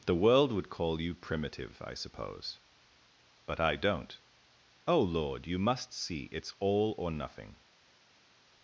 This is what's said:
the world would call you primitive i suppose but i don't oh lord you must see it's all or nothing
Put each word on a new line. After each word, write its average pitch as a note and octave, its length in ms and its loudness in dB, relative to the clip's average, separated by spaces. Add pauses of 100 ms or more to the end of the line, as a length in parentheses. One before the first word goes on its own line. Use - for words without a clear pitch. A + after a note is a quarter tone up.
the F#2 80 4
world B2 360 6
would F#2+ 180 -2
call E2 300 -2
you E2+ 140 -2
primitive - 720 -6
i - 80 -10
suppose - 640 -10 (880)
but D#2+ 140 -4
i D#2+ 160 4
don't D2+ 440 -2 (680)
oh E3+ 140 6
lord D#2 440 0
you F2 140 -2
must A#2+ 340 0
see D2 380 -6
it's - 280 -8
all G#2 380 2
or F2 140 -2
nothing B1+ 460 -8 (1080)